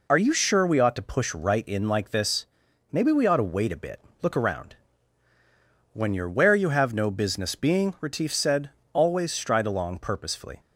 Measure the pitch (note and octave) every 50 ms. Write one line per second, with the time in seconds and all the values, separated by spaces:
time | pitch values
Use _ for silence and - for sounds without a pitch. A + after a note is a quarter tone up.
0 | _ _ C#3 D#3+ G3+ C4+ E4 - - - A3 G3 F#3 F3 D#3+ C3+ B2 A#2+ - -
1 | G2 - - C3+ A#2+ - - D#2+ D#2 G2 G#2 A2+ - - G2+ G2 G#2 G#2+ G#2+ G#2+
2 | G2+ - - G#2+ G#2 - - - - _ _ _ _ _ _ _ _ _ - E3
3 | B3+ D#4 D#4 D4 B3+ G3+ F3 D3 G#2+ F2+ E2 G2 A2 G#2+ E2+ C#2+ - C2+ - -
4 | _ - _ _ - F3 - C#3 A#2 G#2 D#2 - - - - _ _ _ _ _
5 | _ _ _ _ _ _ _ _ _ _ _ _ _ _ _ _ _ _ _ A2
6 | A2 G#2 G2 F#2 F2+ F2 F2+ A2+ E3 G3+ G#3 G#3 F#3+ E3 C#3 C#3+ C3+ B2 A2+ G#2+
7 | G#2+ G#2+ G2 G2+ G#2+ G2 F2+ - F#2+ - - _ - D3 F3 F#3+ G3 G3 F#3 _
8 | - D3 - - D#3+ D3+ - - - D3+ C#3+ C#3+ C#3+ C#3+ _ _ _ _ _ -
9 | D#3+ E3+ F3 F3+ F3 D#3+ - - - - A2+ A2+ G#2+ G#2+ G2 F#2+ F2+ F2 F2+ E2+
10 | - - G#2 - - - - - - - - - _ _ _